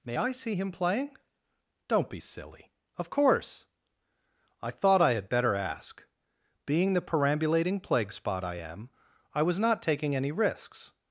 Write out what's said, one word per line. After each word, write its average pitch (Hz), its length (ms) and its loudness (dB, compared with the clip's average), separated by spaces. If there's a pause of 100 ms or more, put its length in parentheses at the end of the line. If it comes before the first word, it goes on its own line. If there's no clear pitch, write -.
"May 123 140 -4
I 220 160 0
see 226 240 -4
him 190 160 -2
playing?" 208 460 -2 (680)
"Don't 196 220 2
be 87 120 -8
silly. - 520 -12 (240)
Of - 140 -8
course." - 560 2 (960)
"I 117 80 -4
thought 190 320 4
I 135 120 6
had 98 160 -4
better 123 260 2
ask. 90 480 -6 (640)
Being 180 280 2
the 180 80 2
perambulating 160 800 0
plague 113 320 0
spot 92 320 -4
I 87 120 -4
am, 87 360 -10 (440)
I 151 80 0
was 175 160 2
not 220 240 2
taking 147 340 0
any 139 160 0
risks." - 600 -4 (180)